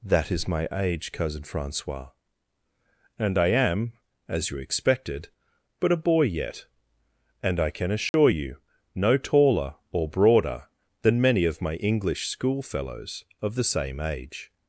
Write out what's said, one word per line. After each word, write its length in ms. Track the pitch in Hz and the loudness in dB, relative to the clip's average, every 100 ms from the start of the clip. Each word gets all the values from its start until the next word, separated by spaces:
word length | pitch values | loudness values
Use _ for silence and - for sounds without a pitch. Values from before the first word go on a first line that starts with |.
"That 280 | 101 87 78 | 2 0 2
is 160 | 85 - | -4 -2
my 200 | 82 80 | -2 -2
age, 400 | 95 95 85 - | -2 -2 -2 -8
Cousin 320 | - 82 76 | -4 -4 -4
Francois; 640 | 73 82 69 - - 67 65 _ _ _ _ _ _ _ _ _ _ - | -6 -6 -6 -6 -8 -10 -12 _ _ _ _ _ _ _ _ _ _ -2
and 180 | 107 92 | 0 4
I 100 | 87 | 4
am, 460 | 120 117 90 117 - _ _ - | 4 2 0 -2 -8 _ _ -6
as 220 | 85 - | -4 -4
you 80 | 69 | -8
expected, 720 | 67 - - 131 - 71 - _ _ _ _ _ | -6 -2 0 0 -2 -10 -10 _ _ _ _ _
but 120 | 170 | 0
a 60 | 170 | 0
boy 260 | 170 160 | 2 2
yet 420 | 131 80 62 - - _ _ _ _ _ _ _ | 2 0 -6 -8 -20 _ _ _ _ _ _ _
and, 160 | 95 87 | -2 0
I 120 | 78 | 0
can 180 | - 90 | 0 -2
assure 400 | 104 - 156 147 | -2 0 4 4
you, 300 | 82 67 64 _ _ _ | 4 -6 -12 _ _ _
no 220 | 92 101 135 | -2 0 0
taller 600 | - 143 143 92 69 - _ | 2 4 4 2 -2 -10 _
or 160 | 87 78 | -4 -2
broader 560 | 92 107 117 76 62 - _ _ _ | 4 6 6 2 -8 -14 _ _ _
than 180 | 113 120 | 2 4
many 240 | 127 110 85 | 2 4 2
of 160 | 80 | 0
my 140 | 80 80 | -4 -2
English 520 | 101 110 95 73 - | -2 0 0 -4 -6
schoolfellows 960 | - 127 135 - 71 67 58 - - _ _ | -4 -2 -2 -6 -6 -6 -8 -12 -14 _ _
of 160 | 107 117 | -4 -2
the 80 | |
same 340 | 117 - 69 67 | -2 -2 -4 -4
age." 540 | 80 69 65 - - _ | -6 -6 -10 -16 -18 _